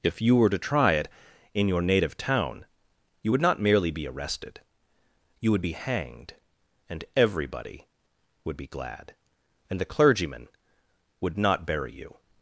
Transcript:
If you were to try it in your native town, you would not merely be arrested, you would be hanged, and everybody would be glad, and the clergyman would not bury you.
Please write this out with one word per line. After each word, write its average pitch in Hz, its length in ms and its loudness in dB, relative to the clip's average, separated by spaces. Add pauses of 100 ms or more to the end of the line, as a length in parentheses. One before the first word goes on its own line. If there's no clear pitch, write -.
If 85 180 -2
you 117 140 6
were 117 140 6
to 98 80 0
try 135 360 2
it 76 140 0 (460)
in 101 140 0
your 90 140 0
native 90 360 2
town, 73 480 -4 (560)
you 107 100 0
would 135 120 2
not 175 180 0
merely 104 320 4
be 73 160 -6
arrested, - 540 -10 (800)
you 110 120 2
would 98 120 2
be - 100 -4
hanged, 65 600 -8 (540)
and 85 160 -8 (120)
everybody 82 720 0 (560)
would 76 120 -4
be 69 120 -12
glad, - 460 -12 (560)
and 95 100 -4
the - 60 -2
clergyman 90 600 2 (760)
would 90 180 -2
not 95 280 2
bury 73 280 -4
you. - 220 -16 (260)